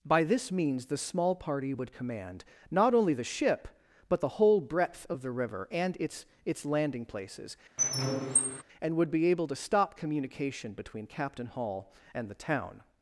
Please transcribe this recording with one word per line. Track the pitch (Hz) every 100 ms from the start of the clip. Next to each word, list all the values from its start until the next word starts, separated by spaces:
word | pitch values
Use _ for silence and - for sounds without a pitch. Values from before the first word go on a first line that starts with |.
By | 143 160
this | 160 254 -
means | 185 151 131 123
the | 143
small | - 180 175
party | 180 - 139 135
would | 131 123
command, | - 123 113 92 90 - - -
not | 175 233
only | 240 202
the | 127
ship, | 120 - 277 156 - _ _ _ _
but | 175
the | 139
whole | - 214 208
breadth | 131 165 175 - -
of | 147
the | 127
river | 123 120 98 95
and | 165 185 175
its | 156 - - _
its | - 156
landing | 147 151 151 123
places, | 117 104 98 - 104 - - - - - 131 269 - - - - - -
and | 160 165
would | 165
be | 160 170
able | 175 160
to | 139
stop | - 208 185 -
communication | 160 151 131 - 139 - 113
between | 101 - 110 107
Captain | - 139 - 120
Hall | 131 117 95 95 - -
and | 123 107
the |
town. | 101 - 143 90 104 _ _